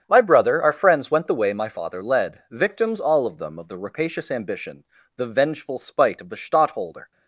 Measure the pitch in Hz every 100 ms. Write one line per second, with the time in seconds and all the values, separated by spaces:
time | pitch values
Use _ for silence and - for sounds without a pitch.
0 | _ 220 208 139 113 151 156 - 196 156
1 | 127 156 165 147 101 104 107 - 82 90
2 | 104 131 90 80 _ 117 202 - 226 226
3 | 147 156 117 78 78 80 85 90 98 -
4 | 165 165 - 127 92 95 - 71 _ _
5 | _ - 123 107 147 151 - 127 - -
6 | 127 92 90 104 - 160 156 - 87 78
7 | - _